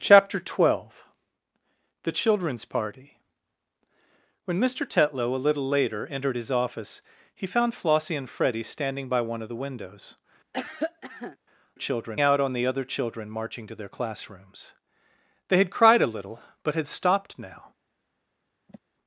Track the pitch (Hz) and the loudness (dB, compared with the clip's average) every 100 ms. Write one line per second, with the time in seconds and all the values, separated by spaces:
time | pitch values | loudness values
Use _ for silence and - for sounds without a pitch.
0 | - - - 185 - - 156 104 117 - | 10 8 8 -8 -8 2 4 2 -4 -20
1 | - _ _ _ _ _ _ _ _ _ | -20 _ _ _ _ _ _ _ _ _
2 | 160 - 226 208 170 117 - 123 107 117 | -6 0 2 2 0 -4 -4 -2 -2 -8
3 | 139 _ _ _ _ _ _ _ _ _ | -20 _ _ _ _ _ _ _ _ _
4 | _ _ _ _ - 175 247 - 285 - | _ _ _ _ -4 0 0 -2 0 2
5 | 147 135 120 131 139 147 135 143 127 107 | 2 2 -2 2 0 0 0 0 0 -2
6 | 123 139 135 120 113 127 123 - 107 - | -6 -4 -4 -4 -2 -2 -2 -6 -12 -14
7 | _ _ _ _ 185 233 240 - 165 156 | _ _ _ _ -2 0 0 -2 2 2
8 | - 151 127 - 143 113 110 - 135 135 | 2 -6 -6 0 0 0 -8 -6 -4 -4
9 | 131 123 117 113 110 117 139 127 92 101 | -2 -2 -2 -6 -8 -8 -8 -8 -12 -14
10 | - - _ _ _ 254 - - 330 _ | -20 -20 _ _ _ -10 -10 -6 -6 _
11 | - - 220 - _ _ _ _ - 123 | -18 -12 -14 -14 _ _ _ _ -4 -4
12 | 113 107 143 143 135 123 123 131 127 - | -2 0 2 4 2 0 0 -2 -4 -4
13 | 120 113 107 110 110 - 110 107 101 - | -4 -4 -8 -8 -8 -10 -12 -10 -12 -6
14 | 117 107 - 92 95 - - _ _ _ | -6 -6 -12 -18 -20 -20 -20 _ _ _
15 | _ _ _ _ _ 185 190 - 226 233 | _ _ _ _ _ 2 2 6 6 8
16 | 135 107 95 113 - _ - 160 151 - | 2 -2 -10 -14 -16 _ -2 -2 -4 0
17 | 180 196 - - 95 95 - _ _ _ | 2 2 -2 -16 -16 -16 -20 _ _ _
18 | _ _ _ _ _ _ _ - _ _ | _ _ _ _ _ _ _ -20 _ _